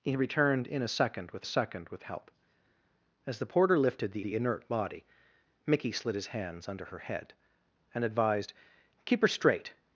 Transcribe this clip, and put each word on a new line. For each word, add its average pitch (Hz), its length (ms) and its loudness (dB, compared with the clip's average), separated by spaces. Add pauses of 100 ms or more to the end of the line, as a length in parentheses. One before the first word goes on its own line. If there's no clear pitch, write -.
He 135 140 -2
returned 135 520 2
in 143 140 -4
a 117 60 -2
second 110 440 0
with - 140 -12
second 101 460 -2
with - 140 -14
help. - 280 -10 (960)
As 123 140 -8
the 117 80 -4
porter 180 320 4
lifted 123 340 2
the 101 140 -6
the 104 140 -4
inert 120 340 -2
body, 104 360 -4 (600)
Mickey 147 280 2
slid 110 220 -4
his 98 140 -4
hands 87 400 -8
under 95 180 -10
her 90 120 -12
head, - 360 -8 (600)
and 123 80 0
advised: 107 500 0 (520)
"Keep - 160 2
her 202 80 6
straight!" - 460 2 (200)